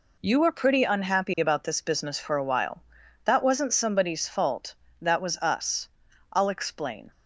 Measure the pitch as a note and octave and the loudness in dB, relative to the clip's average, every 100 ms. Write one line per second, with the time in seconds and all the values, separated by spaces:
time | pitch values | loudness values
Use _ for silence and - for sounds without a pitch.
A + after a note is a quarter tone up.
0 | _ _ F#3+ C4 E4 E4 C4 C4+ B3 G3+ | _ _ 0 2 2 2 2 4 2 0
1 | F#3+ F#3+ F#3+ F3+ D#3 D3 - - - D3+ | 0 0 0 0 2 0 -2 -4 -2 -4
2 | D3 C#3+ - D3 C3+ B2 F#2 - - - | -4 -8 -2 -2 0 0 -2 -8 -18 -20
3 | - _ - B3 C4 C4 C#4 - A3+ G3 | -20 _ 2 4 4 2 0 0 0 2
4 | F3+ D#3 - - D#3 A#2 - - - _ | 0 -2 -4 0 0 0 -8 -20 -20 _
5 | E3+ E3+ F3+ - E3 C3 - - - _ | 0 0 0 -2 0 0 -2 -6 -8 _
6 | _ _ _ F#3 G3+ G3 - - C#3+ G#2+ | _ _ _ 0 0 -2 -10 -6 -6 -6
7 | - _ | -16 _